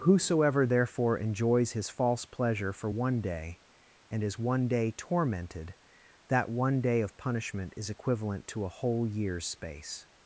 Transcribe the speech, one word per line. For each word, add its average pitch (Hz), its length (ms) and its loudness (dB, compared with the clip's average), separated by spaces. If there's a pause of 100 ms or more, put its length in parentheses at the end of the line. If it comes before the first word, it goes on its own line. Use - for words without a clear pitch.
Whosoever 151 640 6
therefore 120 540 2
enjoys 117 540 2
his 110 180 -4
false 123 340 0
pleasure 104 480 -2
for 110 160 -6
one 120 340 0
day, 85 380 -6 (500)
and 110 140 -2
is 104 160 -2
one 123 300 0
day, 113 240 2
tormented; 90 840 -4 (540)
that 127 180 2
one 127 340 0
day 120 200 2
of 101 160 -4
punishment 110 580 -6
is 107 140 -8
equivalent 107 600 -4
to 107 160 -4
a 90 100 -8
whole 117 320 -2
year's 104 400 -2
space. - 600 -12 (180)